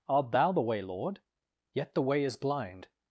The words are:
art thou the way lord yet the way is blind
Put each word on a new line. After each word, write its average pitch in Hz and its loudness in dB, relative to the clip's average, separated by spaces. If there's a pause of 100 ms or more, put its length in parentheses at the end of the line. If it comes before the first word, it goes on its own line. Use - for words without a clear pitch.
art 135 2
thou 139 4
the 170 2
way 110 0
lord 95 -6 (560)
yet - -4
the - 0
way 139 2
is 131 -2
blind 110 -4 (220)